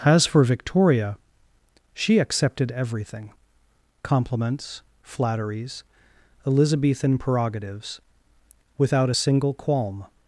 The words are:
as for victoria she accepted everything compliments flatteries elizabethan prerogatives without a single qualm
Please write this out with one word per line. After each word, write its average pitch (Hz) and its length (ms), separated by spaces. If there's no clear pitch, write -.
as 156 220
for 151 180
victoria 123 720
she - 240
accepted 135 540
everything 113 580
compliments 123 800
flatteries 110 800
elizabethan 139 720
prerogatives 110 800
without 131 320
a 127 40
single 139 420
qualm 101 500